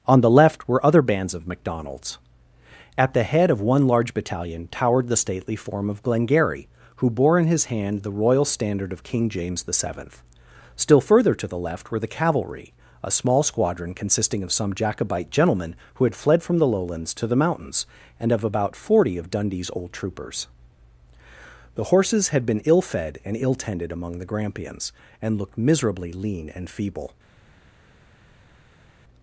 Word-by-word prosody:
On 130 0 +7
the 115 -1 +5
left 155 +4 +7
were 130 +3 +1
other 155 +2 +8
bands 95 -6 -2
of 85 0 -12
Macdonalds. 80 -8 -8 0.8
At 130 0 +3
the 125 - +3
head 165 +8 +4
of 130 - 0
one 130 +6 +4
large 120 -1 +2
battalion 85 -5 -7
towered 125 +2 +1
the 115 - +1
stately 95 0 -1
form 100 -1 -6
of 105 0 -8
Glengarry, 125 +6 +1 0.3
who 125 - +2
bore 145 +9 +4
in 170 - +3
his 165 -1 +3
hand 105 -4 -4
the 105 - -6
royal 120 +8 +3
standard 105 -8 -3
of 95 - -10
King 115 -2 -2
James 90 -3 -5
the - - -10
Seventh, - - -3 0.5
Still 145 - +6
further 220 - +5
to - - -7
the 90 - -8
left 90 +2 -8
were 110 - -2
the 115 - -5
cavalry, 150 - -2 0.3
a - - -7
small 130 +3 +3
squadron 90 - -2
consisting 105 +2 +1
of 90 - -9
some 100 -3 0
Jacobite 105 +2 -3
gentlemen 85 -2 +1 0.2
who 130 - +2
had 120 - 0
fled 160 +3 +3
from 175 0 -1
the 155 -3 +4
Lowlands 85 -7 -3
to 115 - -4
the 120 - 0
mountains 140 - 0 0.3
and 115 - -1
of 115 -3 +1
about 105 -3 -2
forty 215 - +3
of 85 0 -10
Dundee's 100 -3 -4
old 90 -1 -9
troopers. 65 - -8 1.3
The - - -4
horses 195 +2 +3
had 140 -5 0
been 110 -3 -1
ill 165 +4 +6
fed 75 - -6
and 100 +3 -5
ill 130 +2 0
tended 85 -9 -7
among 85 0 -9
the 95 - -11
Grampians, 105 +1 -7 0.3
and 110 -1 -2
looked 100 +2 -9
miserably 110 - 0
lean 90 -5 -7
and 90 0 -12
feeble. 100 -2 -8
110 Hz, 175 wpm, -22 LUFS, 90-130 Hz, 1.3 s, other